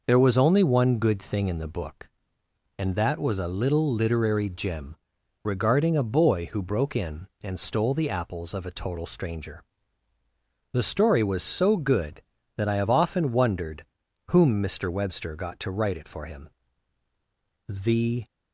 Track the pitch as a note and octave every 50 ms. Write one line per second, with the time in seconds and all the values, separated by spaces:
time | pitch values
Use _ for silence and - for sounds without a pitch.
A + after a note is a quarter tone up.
0 | _ - B2 B2+ C3 C3 A2 B2+ C3 D#3 F#3 G3+ G3 C#3+ B2 B2 B2 B2+ B2 A2
1 | A2 A2 G#2+ G2+ - - - G2+ G2+ F#2+ F2 D#2+ D#2+ D#2 D#2+ F2 E2 - - _
2 | - _ _ _ _ _ _ _ _ _ _ _ _ _ _ - G2 F#2+ F#2 G#2
3 | G#2+ A#2+ D3+ E3 D#3 C3 G#2 F#2+ F2+ E2+ F2+ G2 A#2 C#3 D3 D3+ D#3 D3+ A#2+ G#2+
4 | A2+ A2+ A#2+ A#2 A2+ A2 G#2+ G#2+ G#2 G2+ F2+ - - F#2+ E2+ D#2 C#2+ C#2+ D#2 _
5 | _ _ _ _ _ _ _ _ _ G#2 G2 F#2+ A2+ A2 B2 C#3+ D3+ E3+ E3 D3+
6 | B2+ A2 A2 D3+ E3+ D3 G2 F2 E2+ - - G#2 F#2 F2+ G#2 A2 C#3 C#3+ - A#2
7 | F2+ D#2+ D#2 D#2+ F2+ - _ _ - G2 F#2+ F2+ - - - A2 G#2+ B2 C3+ D#3
8 | D#3+ C3+ G#2 F2+ E2+ - F2+ E2+ E2+ - - G2 F2 F2+ - - - F#2+ F2 E2
9 | E2 - - - F#2+ E2+ E2+ D#2+ D#2+ - D2+ - _ _ _ _ _ _ _ _
10 | _ _ _ _ _ _ _ _ _ _ _ _ _ _ - B2 A2+ - - -
11 | G#3 A#3 F#3+ A#2+ A2 G2 F#2+ F2 - - - - F3+ G3+ A3 F#3 C#3 C3 C3 G2
12 | D#2 D2+ - - _ _ _ _ _ _ _ - G#2+ G2+ G2+ G2+ G2+ F#2 A#2+ C#3+
13 | F3 - - F#3 D#3+ C3 A#2 B2 B2+ A#2 G2 E2+ E2+ D#2 D#2 - - _ _ _
14 | _ _ _ _ _ - - F3+ F3 C#3 G#2+ G2+ G2 F#2+ - - - F2+ E2+ G2
15 | G2+ F#2+ - - - E2 D#2 E2+ F2+ F2 - _ - G#2 F#2 G2+ A2 G2+ F2+ D#2+
16 | D2+ - - D#2 D2+ D#2 D2+ C#2 D2 - _ _ _ _ _ _ _ _ _ _
17 | _ _ _ _ _ _ _ _ _ _ _ _ _ - G2+ G2 F#2+ A#2 A#2 A#2
18 | A#2 A#2 A#2+ A#2+ A2 _ _ _ _ _